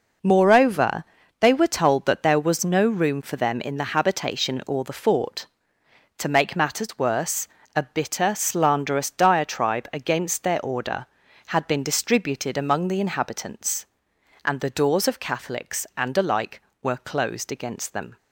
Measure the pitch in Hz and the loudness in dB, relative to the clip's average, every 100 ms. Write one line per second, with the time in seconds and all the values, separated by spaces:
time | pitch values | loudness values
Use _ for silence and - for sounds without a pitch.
0 | _ _ 190 190 190 226 262 185 123 - | _ _ 2 6 8 8 6 2 0 0
1 | - _ _ _ 226 262 330 - 156 139 | -10 _ _ _ 4 6 2 4 2 4
2 | - - 156 151 156 170 180 185 220 202 | 2 2 2 2 2 -2 0 2 2 2
3 | 160 143 - 139 117 120 131 143 139 156 | 0 -2 -6 -2 -2 -2 -6 -6 -2 0
4 | 185 - - - - 131 - 135 131 - | 0 -2 -6 -4 -4 -4 -4 -6 -6 -2
5 | - 151 - - - _ _ _ _ _ | 0 0 -2 -8 -16 _ _ _ _ _
6 | _ - 147 143 147 180 147 - 220 - | _ -8 0 2 2 0 -2 -2 -10 -2
7 | 123 113 165 - - _ _ 151 139 - | 0 0 -2 -6 -8 _ _ -4 -2 -6
8 | 147 - 185 214 - 175 156 143 143 139 | -4 0 0 0 -4 2 2 2 0 -2
9 | 143 - 185 175 147 - 113 113 - 151 | -4 4 4 4 0 -2 0 0 -6 -8
10 | - 160 175 - 185 170 - 123 - - | -2 -2 0 -4 -2 -2 -2 -6 -4 -8
11 | - _ _ _ - 165 - 147 139 - | -8 _ _ _ -2 -2 0 -2 -2 -4
12 | - 233 156 139 139 135 143 147 180 190 | 2 0 2 -4 -4 -4 0 0 0 -2
13 | 196 139 - 113 - - - - - _ | -2 -2 -4 -6 -12 -8 -6 -6 -10 _
14 | _ _ _ _ - 139 135 143 143 170 | _ _ _ _ -6 -4 -4 0 2 2
15 | 262 - - 131 - 123 - - - - | 0 -4 -8 -8 -6 -10 -8 -10 -10 -6
16 | 127 135 185 107 - - _ _ 131 123 | -2 0 0 0 -2 -12 _ _ -6 -4
17 | - 147 117 117 - 131 120 110 - 104 | -4 -2 -2 -4 -10 -8 -10 -10 -8 -8
18 | 69 113 _ | -10 -18 _